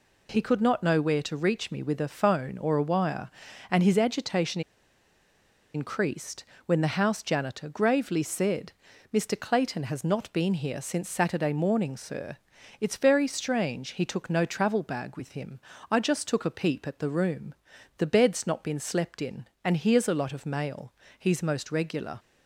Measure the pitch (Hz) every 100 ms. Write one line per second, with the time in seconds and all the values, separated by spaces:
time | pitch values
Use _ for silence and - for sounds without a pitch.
0 | _ _ - 220 - 240 233 247 170 160
1 | 151 151 147 147 190 226 - 139 131 147
2 | 147 - 202 170 127 123 156 151 147 180
3 | 175 - - - - - - 180 180 196
4 | 240 269 - 185 165 180 - _ _ _
5 | _ _ _ _ _ _ _ 147 139 -
6 | 180 160 - - - - - 165 156 185
7 | 208 214 - 151 135 - 151 151 220 269
8 | 240 165 151 - 190 170 - _ - -
9 | _ 214 - - - 240 262 170 135 147
10 | 165 214 - 170 175 175 139 127 - 170
11 | 165 - 170 170 151 147 180 226 151 131
12 | - - - - _ _ - - 214 -
13 | 269 285 277 - - 247 165 123 131 -
14 | 175 170 - 165 170 - 202 214 156 123
15 | 120 131 127 139 - 135 - - - 226
16 | 220 294 - 233 160 - 180 135 - -
17 | 147 151 185 135 139 - _ - - -
18 | 156 214 240 - - 156 - 151 - 180
19 | 165 - 143 - 127 _ 185 170 214 240
20 | 226 160 135 143 151 139 147 - 131 _
21 | - _ 185 170 165 143 - 156 165 151
22 | - 98 _ _